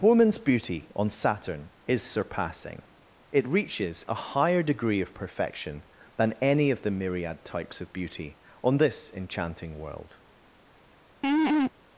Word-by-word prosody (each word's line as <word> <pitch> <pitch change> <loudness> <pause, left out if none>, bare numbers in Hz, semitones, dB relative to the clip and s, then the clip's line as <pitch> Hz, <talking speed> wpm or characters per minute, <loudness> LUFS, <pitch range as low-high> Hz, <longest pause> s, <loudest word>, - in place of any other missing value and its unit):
Woman's 225 0 +6
beauty 110 - 0
on 105 +1 0
Saturn 100 -7 +2 0.2
is - - +3
surpassing. - - 0 0.5
It 135 -3 +2
reaches 135 - +1
a - - -6
higher 175 +5 +3
degree 115 -9 0
of 90 -1 -5
perfection 75 -1 -6 0.3
than 110 -1 +2
any 140 +1 +4
of 125 - -3
the - - -2
myriad 90 -5 -5
types - - -5
of - - -12
beauty 85 -4 -8 0.2
on 130 +3 +3
this 150 -6 +4
enchanting 85 -4 -6
world. 75 -1 -14
105 Hz, 125 wpm, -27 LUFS, 85-140 Hz, 0.5 s, Woman's